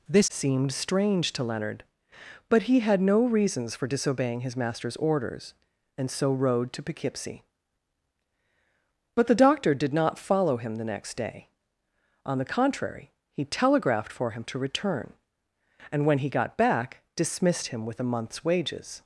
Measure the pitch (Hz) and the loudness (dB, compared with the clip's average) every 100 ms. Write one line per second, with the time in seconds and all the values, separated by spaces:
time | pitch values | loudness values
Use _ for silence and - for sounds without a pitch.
0 | - 180 - - 139 131 135 - - 190 | 4 4 4 0 0 2 0 -2 -2 0
1 | 208 190 156 - 117 110 107 110 - _ | 2 2 0 -2 -4 -2 -4 -6 -16 _
2 | _ - - - _ 226 233 262 214 196 | _ -20 -20 -20 _ 2 4 2 4 4
3 | 190 208 247 220 202 - 117 - 123 135 | 4 4 4 2 2 0 -6 -4 -4 -2
4 | 151 127 123 120 131 120 117 117 120 - | -2 -2 -2 -2 -4 -2 -4 -4 -8 -2
5 | 156 151 113 - - _ _ _ _ - | 0 0 -2 -8 -14 _ _ _ _ -6
6 | 131 - 139 135 131 120 123 - 147 156 | -6 0 0 2 2 2 -2 -6 -10 -6
7 | 131 - - - _ _ _ _ _ _ | -6 -6 -12 -12 _ _ _ _ _ _
8 | _ _ _ _ _ _ _ _ _ _ | _ _ _ _ _ _ _ _ _ _
9 | _ - 233 226 269 302 170 135 143 156 | _ 0 4 6 6 6 2 2 0 2
10 | 160 - - 196 175 120 117 113 113 101 | 0 -2 0 2 2 0 -4 -6 -6 -6
11 | - - 110 - - _ _ _ _ _ | -8 -8 -8 -8 -20 _ _ _ _ _
12 | _ _ - 135 131 - 269 - 98 - | _ _ -6 -4 -2 0 0 0 -6 -8
13 | - _ _ - 139 - 262 285 147 107 | -18 _ _ -8 -6 0 2 4 2 0
14 | - - 120 110 - 127 135 - 202 143 | -2 -6 -4 -4 -8 -6 -4 -2 -2 -2
15 | - - _ _ _ _ _ _ - 147 | -6 -14 _ _ _ _ _ _ -6 0
16 | 147 143 139 131 117 - 240 139 123 - | 2 2 0 -2 -2 2 2 2 -2 -12
17 | _ - 165 - 175 170 - 117 110 117 | _ -4 -4 2 2 2 -4 -6 -6 -4
18 | 127 120 110 - 165 180 143 - - - | -2 -2 -4 -4 0 0 0 -8 -12 -18